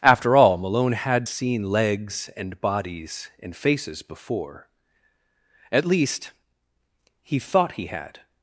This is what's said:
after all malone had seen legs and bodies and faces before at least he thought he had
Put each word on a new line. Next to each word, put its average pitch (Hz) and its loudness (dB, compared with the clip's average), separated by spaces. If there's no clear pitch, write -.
after 127 6
all 107 8
malone 113 0
had 123 -2
seen 117 -4
legs 104 -2
and 95 -10
bodies 90 -6
and 87 -14
faces 135 -4
before 76 -10
at 143 2
least 175 -2
he 143 -4
thought 180 0
he 87 -10
had 78 -14